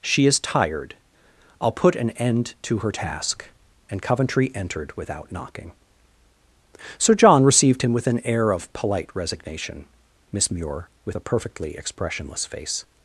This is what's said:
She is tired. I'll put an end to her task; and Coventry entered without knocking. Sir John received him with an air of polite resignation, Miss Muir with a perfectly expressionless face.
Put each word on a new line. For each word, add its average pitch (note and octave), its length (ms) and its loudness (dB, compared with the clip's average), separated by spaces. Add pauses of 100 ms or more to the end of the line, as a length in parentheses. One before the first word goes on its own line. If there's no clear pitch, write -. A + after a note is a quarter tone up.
She - 240 2
is C#3 140 4
tired. D#2 560 -2 (640)
I'll A2+ 120 0
put F3+ 240 4
an A#2 160 -4
end A#2+ 520 -2
to A2+ 160 -2
her G#2+ 120 -2
task; - 560 -6 (440)
and F#2+ 120 -6
Coventry C3 540 0
entered F2 420 -8
without D#2 360 -12
knocking. - 400 -14 (1300)
Sir - 160 6
John F3+ 300 10
received C3+ 380 6
him A#2+ 100 0
with A#2 140 -2
an A#2 180 2
air A2+ 280 2
of F2 200 -4
polite G2+ 420 -4
resignation, D#2+ 720 -10 (460)
Miss G2+ 180 -2
Muir E2 400 -6 (140)
with G#2 140 -8
a - 40 -6
perfectly - 560 -4
expressionless - 680 -8
face. - 400 -10 (180)